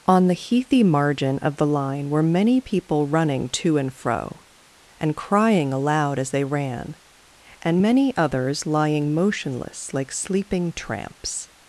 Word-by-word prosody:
On 185 Hz, 0 st, +6 dB
the 180 Hz, -, +4 dB
heathy 245 Hz, +7 st, +2 dB
margin 145 Hz, -5 st, +2 dB
of 150 Hz, -2 st, -2 dB
the 150 Hz, -, +2 dB
line 140 Hz, -1 st, -2 dB
were 155 Hz, +1 st, +2 dB
many 195 Hz, +10 st, +4 dB
people 175 Hz, -10 st, -1 dB
running 145 Hz, -4 st, 0 dB
to 150 Hz, +6 st, +1 dB
and 135 Hz, -2 st, -3 dB
fro, -, -, -5 dB, 0.6 s
and 155 Hz, -1 st, -1 dB
crying 200 Hz, -9 st, +2 dB
aloud 145 Hz, +1 st, 0 dB
as 130 Hz, 0 st, -3 dB
they 140 Hz, 0 st, 0 dB
ran, 140 Hz, +1 st, -5 dB, 0.6 s
and 170 Hz, +3 st, +2 dB
many 255 Hz, +4 st, +3 dB
others 140 Hz, -3 st, -1 dB
lying 150 Hz, -1 st, +1 dB
motionless 165 Hz, -, -3 dB
like 135 Hz, -1 st, -4 dB
sleeping 190 Hz, -3 st, -2 dB
tramps. -, -, -7 dB
150 Hz, 145 wpm, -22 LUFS, 140-185 Hz, 0.6 s, On